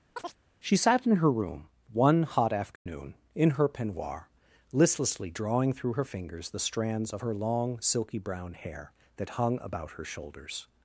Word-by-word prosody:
She 200 - +5
sat 245 +5 +5
in 215 -3 +7
her 160 -4 +5
room, 110 -5 -3 0.3
one 145 +8 +6
hot 120 -7 +1
afternoon, 70 -8 -7 0.2
in 160 +1 +5
her 145 - +6
peignoir, 115 - -7 0.4
listlessly 140 - +3
drawing 120 +9 0
through 125 -2 -4
her 140 - 0
fingers 85 -8 -9
the - - -8
strands 110 -1 -2
of 105 - -8
her 115 -1 -3
long, 120 +3 -2
silky 115 0 +1
brown 90 -3 -8
hair 75 -6 -12 0.3
that - - -7
hung 120 +1 +1
about - - -8
her - - -11
shoulders. 75 0 -10
115 Hz, 160 wpm, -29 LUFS, 100-135 Hz, 0.4 s, in